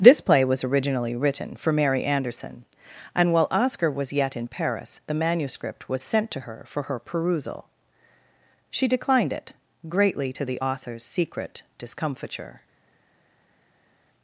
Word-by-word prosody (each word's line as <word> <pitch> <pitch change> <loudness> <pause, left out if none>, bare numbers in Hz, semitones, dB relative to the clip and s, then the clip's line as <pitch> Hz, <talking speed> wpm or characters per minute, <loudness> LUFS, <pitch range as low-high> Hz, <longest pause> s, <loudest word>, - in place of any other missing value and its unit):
This 245 +6 +13
play 135 - +5
was 130 0 +3
originally 130 -2 0
written 140 +3 -1
for 160 - 0
Mary 145 -4 +2
Anderson, 125 -4 -2 0.5
and 175 -1 +4
while 165 -1 +5
Oscar 210 - +2
was 140 -1 -2
yet 140 -1 0
in 120 -1 -5
Paris 120 -1 -3
the 150 - -3
manuscript 160 -2 -1
was 130 0 0
sent 220 +9 +2
to 135 - -4
her 115 -3 -12
for 145 - -5
her 135 -1 -4
perusal. 170 +4 -2 1.0
She 260 - +2
declined 255 +1 +3
it, - - -7 0.3
greatly 170 -7 +1
to 140 +2 -2
the 130 0 -5
author's 130 -3 -4
secret 170 +6 -2 0.2
discomfiture. - - -4
140 Hz, 140 wpm, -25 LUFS, 130-170 Hz, 1.0 s, This